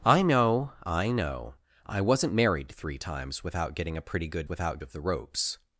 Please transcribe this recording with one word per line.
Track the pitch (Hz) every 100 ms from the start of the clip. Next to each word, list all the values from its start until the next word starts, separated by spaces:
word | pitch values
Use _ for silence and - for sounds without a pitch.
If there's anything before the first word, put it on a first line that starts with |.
"I | 117 160
know, | 180 131 117 117 139 -
I | 92 85 104
know. | 120 76 64 58 - _ _
I | - 101
wasn't | 98 131 160
married | 107 117 80 65
three | - 82 67
times | - 71 65 -
without | 87 87 78
getting | 76 82
a | 80
pretty | - 90 82
good | 82 73
without | 90 85 76
of | 76
the | 76
ropes. | 82 78 - - - - _